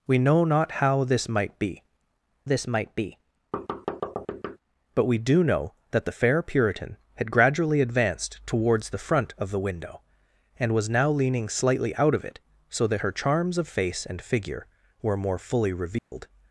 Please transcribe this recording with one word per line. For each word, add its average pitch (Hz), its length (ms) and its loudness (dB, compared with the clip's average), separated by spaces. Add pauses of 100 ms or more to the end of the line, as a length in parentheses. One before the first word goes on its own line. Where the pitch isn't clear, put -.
We 131 100 4
know 143 260 6
not 156 300 2
how 135 300 2
this 127 260 0
might 104 300 -2
be - 240 -4 (600)
this 139 240 -2
might 110 280 -2
be; 107 220 -4 (1700)
but 117 120 2
we 117 120 2
do 135 260 2
know 82 300 0 (180)
that 113 140 0
the 90 60 -4
fair 135 320 0
Puritan - 540 -2 (180)
had 110 160 -6
gradually 147 500 4
advanced 120 640 0
towards 113 460 0
the - 80 -6
front 143 400 -2
of 95 120 -2
the 101 80 -2
window, 87 420 -6 (580)
and 113 160 0
was 107 140 2
now 127 220 2
leaning 127 380 0
slightly 127 460 0
out 143 200 4
of - 100 -4
it, - 140 -12 (300)
so - 180 -2
that 107 140 0
her 101 100 -2
charms 170 460 0
of 170 100 -2
face - 380 -4
and 90 160 -8
figure 90 460 -4 (340)
were 104 160 0
more 95 220 -2
fully 110 340 0
revealed. 90 540 -6 (240)